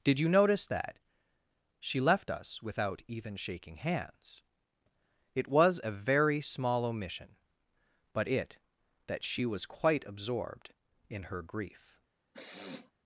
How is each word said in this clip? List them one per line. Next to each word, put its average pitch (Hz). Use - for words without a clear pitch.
'Did 139
you 160
notice 202
that -
she -
left 160
us -
without 104
even 110
shaking 90
hands? -
It 127
was 170
a 110
very 139
small 123
omission, 110
but 107
it 117
that -
she -
was 104
quite 160
absorbed 101
in 101
her 90
grief.' -